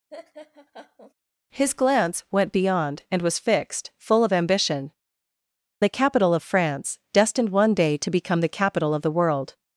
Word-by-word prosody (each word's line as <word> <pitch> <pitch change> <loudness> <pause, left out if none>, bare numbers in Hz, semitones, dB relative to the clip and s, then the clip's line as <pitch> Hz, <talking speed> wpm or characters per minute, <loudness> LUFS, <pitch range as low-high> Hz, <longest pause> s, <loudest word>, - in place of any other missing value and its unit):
His 275 0 0
glance 260 -10 +1
went 195 -1 +1
beyond, 180 -6 -1
and 185 -2 -1
was 170 -1 0
fixed, - - -2
full 225 +1 +2
of 220 -4 +1
ambition, 170 -5 0 0.9
the 205 - +4
capital 255 -10 +2
of 165 - 0
France, 160 -8 -2
destined 215 +3 +3
one 210 +3 +3
day 155 -6 +1
to - - -4
become 175 -1 -1
the 165 - +1
capital 170 -4 -1
of 150 - -3
the 160 - -1
world. 155 -5 -1
185 Hz, 145 wpm, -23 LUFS, 160-205 Hz, 0.9 s, the